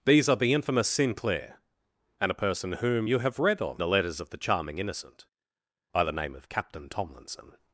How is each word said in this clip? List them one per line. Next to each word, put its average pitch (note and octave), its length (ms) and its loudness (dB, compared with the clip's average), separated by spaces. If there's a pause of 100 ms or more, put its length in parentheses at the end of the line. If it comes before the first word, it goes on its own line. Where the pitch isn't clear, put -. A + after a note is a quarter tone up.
These C#3+ 240 6
are C#3 80 6
the A#2+ 160 2
infamous C3 360 2
Sinclair, G#2+ 720 -2 (600)
and F#2+ 120 0
a - 40 -2
person F#2 380 -2
whom A#2 340 0
you A#2+ 140 2
have B2 180 -2
read F#3+ 240 0
of, D2+ 200 -4
the E2+ 80 0
letters F2 340 2
of D#2 80 -10
the - 80 -14
charming D#2+ 400 -2
innocent, F2+ 480 -8 (680)
by F2 140 2
the D#2 80 0
name D2+ 220 -6
of - 160 -20
Captain D2+ 400 -6
Tomlinson. - 640 -10 (200)